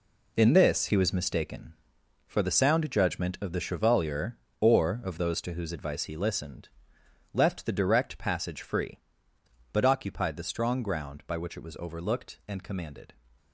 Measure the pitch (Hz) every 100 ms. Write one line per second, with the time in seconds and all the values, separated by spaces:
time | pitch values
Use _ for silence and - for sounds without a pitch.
0 | _ _ _ - 110 165 131 82 - 101
1 | 92 90 - 87 78 - - - _ _
2 | _ _ _ - 90 - 135 160 156 107
3 | 92 - 90 - 95 87 - 85 110 117
4 | 80 71 220 - _ _ 113 107 82 120
5 | 95 82 87 85 - 85 80 80 78 73
6 | - 78 104 - 73 58 - - _ _
7 | _ _ _ 110 160 - - 95 92 117
8 | - - 104 87 - 78 - 101 71 -
9 | _ _ _ _ _ _ _ 104 127 135
10 | 101 - 87 78 85 - 117 127 101 82
11 | 71 71 - 82 85 - 62 78 87 82
12 | 90 123 - - - 98 - 95 80 69
13 | - - _ _ _